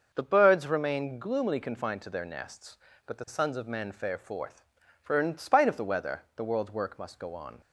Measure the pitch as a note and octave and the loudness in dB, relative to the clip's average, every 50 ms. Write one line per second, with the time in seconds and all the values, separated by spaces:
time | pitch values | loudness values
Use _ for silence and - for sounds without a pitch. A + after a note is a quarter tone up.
0 | _ _ _ - C3+ - G3 G3+ G3+ F#3+ F#3+ E3+ C#3+ C#3 D#3 D3+ D3 D3 C#3+ C#3 | _ _ _ -6 -2 4 6 10 10 10 8 8 4 -2 0 0 2 0 0 0
1 | C#3 C#3 C3 A#2+ - G3+ B3+ C#4 C4+ G#3 D3+ C3 - C3 A#2+ - - A2 G#2 G2+ | -2 -4 -6 -8 -6 -4 -2 0 0 0 -2 -2 -2 -4 -6 -4 -4 -4 -4 -6
2 | - G#2 F2+ F2+ F2 F2 D#2+ C#2 C2 - - - - - - _ _ - - _ | -8 -6 -6 -6 -6 -6 -8 -10 -10 -12 -14 -20 -20 -20 -20 _ _ -20 -20 _
3 | _ - - - A#2+ - - - D#3 D3+ C3 B2+ A2+ A2+ A#2 A2 G#2+ G2+ G2 - | _ -12 -10 -10 -10 -8 -2 -2 -2 -2 -2 -6 -6 -6 -6 -6 -6 -8 -8 -6
4 | - G2+ F2+ F2+ - - G#2+ F2+ B1+ G#1 - - _ _ _ _ _ - _ _ | -6 -4 -4 -6 -8 -10 -8 -8 -8 -10 -12 -20 _ _ _ _ _ -20 _ _
5 | _ - D3 D3 D3+ E3+ D#3+ - - - - C#4 D4+ A#3+ - - A2 G2 G2 F2+ | _ -2 0 0 0 0 -4 -6 2 6 6 6 6 6 2 -2 -2 -2 -2 -2
6 | - C#2+ C#2 - - _ _ - A2+ A2 A2+ A2 G#2 G2 G#2 G#2+ G2+ F#2 - - | -2 -4 -8 -8 -10 _ _ -8 -4 -2 -2 -2 -2 -4 -4 -6 -6 -6 -6 -12
7 | F#2+ F2 - _ F#2+ F2 E2+ E2+ D2+ B1 A#1 - _ _ | -14 -14 -12 _ -12 -10 -10 -10 -12 -14 -16 -18 _ _